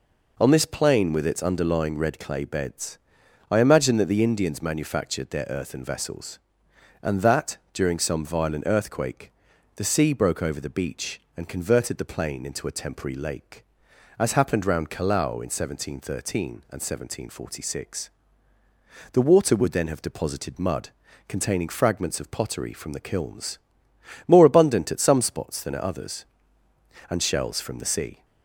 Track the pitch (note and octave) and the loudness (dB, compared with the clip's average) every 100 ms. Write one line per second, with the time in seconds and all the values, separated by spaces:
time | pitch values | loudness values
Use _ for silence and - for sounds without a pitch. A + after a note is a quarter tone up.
0 | _ _ _ _ A#2+ D#3 - - D3+ B2+ | _ _ _ _ 6 6 4 0 4 4
1 | F2+ D#2 D2+ - E2+ F2+ E2+ E2 D#2 D2+ | 4 2 0 -2 -2 0 0 0 0 -2
2 | D#2 - - C#2 C#2+ D2+ C2 - - - | -4 -4 -8 -6 -4 -6 -6 -8 -14 -14
3 | _ _ _ _ _ G#2+ B2+ D#3 C3 A2+ | _ _ _ _ _ 4 6 6 6 2
4 | F2 G#2 A#2 A2 F2 D2 D#2+ D#2 C#2+ D2+ | 2 4 2 2 -2 -2 -6 -6 -4 -6
5 | - - C2 D2+ C2 C#2 C2 C2+ C2 C2 | -4 -8 -6 -6 -4 -6 -8 -10 -8 -8
6 | - - - - _ _ _ _ _ _ | -8 -10 -14 -18 _ _ _ _ _ _
7 | - G2 A2 C#3 - - _ - F#2 E2+ | -2 2 4 4 -2 -14 _ -2 0 0
8 | - E2 D2+ E2+ D#2+ D2+ - G#2+ - - | -2 -2 -2 -2 -2 -2 0 0 -2 -6
9 | C2 - - _ _ _ _ - G#2 - | -6 -8 -20 _ _ _ _ -8 -2 2
10 | D3+ C#3 F#2+ E2 E2 D2 C#2+ F#2+ F2 - | 2 2 0 2 -4 -4 -6 -4 -4 -6
11 | - - _ - E2+ F2+ E2+ A#2+ A#2 F#2+ | -12 -12 _ -14 -8 -8 2 2 2 -6
12 | D#2+ - D#2+ C2+ C2+ C#2 D2 - C#2+ C2 | -6 -4 -4 -4 -10 -8 -8 -8 -10 -8
13 | C#2+ C2 D2+ C#2 _ - _ _ _ _ | -8 -6 -6 -8 _ -20 _ _ _ _
14 | - - A2+ - C3+ A2 F#2+ E2+ D#2 - | -20 -2 0 2 2 0 2 0 -2 -4
15 | F#2 G2+ C#2+ A#1 B1 - D#2 C#2+ - C2+ | 0 0 0 -4 -8 -6 -6 -6 -10 -10
16 | - C2 - A#2+ D2 A1+ _ - - - | -8 -8 -4 -4 -4 -8 _ -12 -8 -8
17 | B1 - A#1+ - A#1+ - - C#2 - - | -10 -12 -12 -12 -14 -10 -8 -8 -10 -12
18 | - _ _ _ _ _ _ _ _ - | -14 _ _ _ _ _ _ _ _ -20
19 | - B2 C3 F#3 - G#2+ F2+ F2+ D#2+ D#2 | 0 2 6 6 6 2 2 0 -4 -6
20 | D#2+ - D#2 C#2 - C#2 F#2 C#2 - _ | -8 -4 -6 -4 -10 -4 -2 -2 -8 _
21 | _ - - G2 - F#2 E2+ - A#2 G2+ | _ -20 -10 -6 -2 -2 -2 0 0 0
22 | F2 - D2 - G#2+ - A#1+ - D#2 C#2 | -6 -6 -10 -6 -6 -4 -8 -10 -12 -10
23 | - F#2+ C2+ G1+ - - _ _ _ _ | -6 -4 -4 -10 -12 -14 _ _ _ _
24 | - - - F3 D3+ E3 D#3+ A2 D#2 - | -20 -14 8 10 12 10 6 2 -2 0
25 | - C#3 - - - - - C#2 F#2+ E2+ | 4 4 2 -4 -10 -8 -6 -4 -6 -6
26 | - - - _ _ _ _ _ _ - | -10 -12 -16 _ _ _ _ _ _ -20
27 | - F2 - C#2+ A#1+ - - A#1+ A#1+ - | -8 -4 -2 -2 -2 -6 -8 -8 -6 -4
28 | B1+ - _ _ | -6 -12 _ _